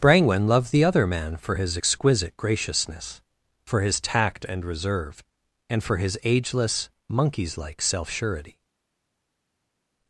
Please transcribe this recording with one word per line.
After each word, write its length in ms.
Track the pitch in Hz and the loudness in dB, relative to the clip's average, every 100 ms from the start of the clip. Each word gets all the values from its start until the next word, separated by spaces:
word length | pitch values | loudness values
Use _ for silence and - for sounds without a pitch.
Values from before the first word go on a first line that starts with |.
Brangwen 460 | 143 175 147 95 104 | 8 6 6 4 4
loved 240 | 120 123 | 2 4
the 120 | 147 | 4
other 220 | 165 180 | 4 4
man 320 | 95 87 80 82 | 2 0 -4 -8
for 200 | - | -4
his 220 | 90 92 | -2 -2
exquisite 640 | 85 - - 139 120 90 - | -2 -2 2 2 2 -2 -6
graciousness, 840 | 107 110 - 78 - 78 - - _ _ _ _ | -2 -2 -2 -4 -6 -10 -14 -16 _ _ _ _
for 160 | - 113 | -4 0
his 180 | 101 90 | 0 -2
tact 460 | - 117 104 - | 0 0 0 -2
and 180 | - 92 | -8 -8
reserve, 640 | 87 82 95 98 73 - _ _ _ _ _ | -6 -6 -2 -4 -6 -14 _ _ _ _ _
and 120 | 117 | -4
for 140 | - - | 0 -2
his 220 | 95 98 | -2 -2
ageless, 680 | 117 123 120 123 113 - - _ - | 0 0 0 -2 -2 -4 -8 _ -6
monkeys 480 | 113 147 143 85 80 | -2 0 -2 -6 -8
like 240 | 73 76 | -12 -6
self 300 | - 92 82 | -4 -4 -6
surety. 500 | - 113 80 73 _ _ _ _ _ _ _ _ _ _ _ _ _ _ _ | -6 -4 -6 -10 _ _ _ _ _ _ _ _ _ _ _ _ _ _ _